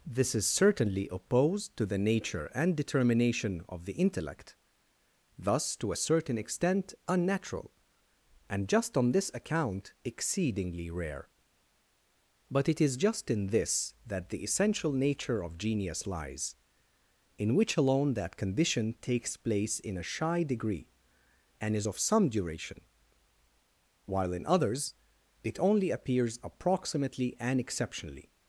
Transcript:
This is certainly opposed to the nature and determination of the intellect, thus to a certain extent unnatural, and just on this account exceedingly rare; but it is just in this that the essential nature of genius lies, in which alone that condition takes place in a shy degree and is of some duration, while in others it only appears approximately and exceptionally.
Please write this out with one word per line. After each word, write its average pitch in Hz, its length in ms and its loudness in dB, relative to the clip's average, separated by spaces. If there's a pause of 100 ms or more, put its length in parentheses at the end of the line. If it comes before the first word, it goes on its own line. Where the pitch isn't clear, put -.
This 123 300 0
is 107 120 2
certainly 110 640 4
opposed 143 640 0
to 113 80 2
the 98 140 0
nature 101 540 0
and 165 220 2
determination 120 920 2
of 87 160 -10
the 95 80 -6
intellect, 107 600 -2 (840)
thus 101 400 0
to 104 140 -2
a 85 100 -2
certain 156 360 2
extent 185 560 0 (140)
unnatural, 180 640 -2 (800)
and 101 180 0
just 220 300 2
on 123 140 4
this 190 220 0
account 120 600 -4 (100)
exceedingly 92 880 -2
rare; 80 400 -6 (1200)
but 135 180 2
it 160 140 2
is 139 160 4
just 202 340 0
in 104 160 2
this - 460 0 (140)
that 92 220 -4
the 101 140 -6
essential 190 480 0
nature 135 520 0
of 82 160 -8
genius 98 480 -2
lies, 76 480 -6 (840)
in 107 180 2
which 214 220 4
alone 135 380 4
that 90 220 -4
condition 110 640 0
takes - 360 -2
place 107 420 0
in 98 180 -6
a 85 60 -6
shy 170 380 -2
degree 113 480 -2 (720)
and 107 140 0
is 107 120 0
of 101 140 -4
some 214 300 4
duration, 87 500 -4 (1300)
while 95 260 0
in 90 140 -4
others 147 480 0 (500)
it - 160 -6
only 190 320 2
appears 120 500 0
approximately 139 960 -2
and 127 220 0
exceptionally. - 680 -6 (200)